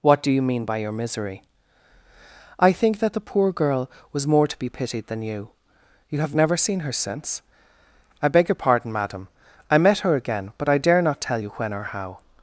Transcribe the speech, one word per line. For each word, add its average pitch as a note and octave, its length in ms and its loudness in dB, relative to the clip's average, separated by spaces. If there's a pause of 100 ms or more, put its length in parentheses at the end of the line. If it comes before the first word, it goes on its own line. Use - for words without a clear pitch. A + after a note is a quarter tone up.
"What C#3+ 220 6
do C#3 80 2
you C3+ 100 2
mean B2+ 240 -2
by A2 120 -4
your G#2+ 140 -4
misery? G#2+ 520 -6 (1160)
I F#3 120 6
think G#3+ 280 0
that A3 140 0
the G#3 80 -4
poor G3 300 0
girl C#3 380 0 (220)
was C#3+ 160 -4
more D3+ 200 6
to - 100 -10
be B2+ 120 -6
pitied A#2 380 -8
than A2+ 140 -6
you. A2 280 -8 (600)
You D3 100 -4
have D3 160 -4
never D#3 220 2
seen F#3+ 240 -2
her C#3+ 100 -6
since?" - 500 -8 (800)
"I D3 60 0
beg E3+ 220 4
your F#3+ 60 0
pardon, A#2+ 360 0
madam; G2+ 380 -6 (400)
I D3+ 80 4
met F#3+ 220 4
her F3 160 0
again, G#2 420 -4
but D3 100 -4
I C#3+ 100 4
dare E3+ 240 4
not D#3 200 -2
tell A#2 180 -4
you G#2 200 -6
when G#2+ 160 -4
or G2+ 120 -8
how." F#2+ 340 -10 (240)